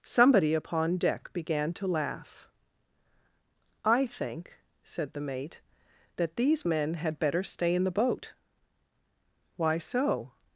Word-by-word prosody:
Somebody 210 - +6
upon 160 +2 0
deck - - -1
began 160 -2 -2
to 195 - -6
laugh. 155 -6 -4 1.4
"I 240 +5 +5
think," 185 -8 -7 0.3
said 145 - -5
the 145 - -6
mate, 140 +1 -6 0.5
"that 165 -2 -2
these 290 +6 +2
men 160 -1 0
had 160 -2 -3
better 165 +4 +1
stay 175 -2 0
in 180 - +2
the 190 +1 0
boat." 250 +3 0 1.2
"Why 160 -2 +2
so?" 165 - -1
170 Hz, 125 wpm, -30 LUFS, 155-195 Hz, 1.4 s, Somebody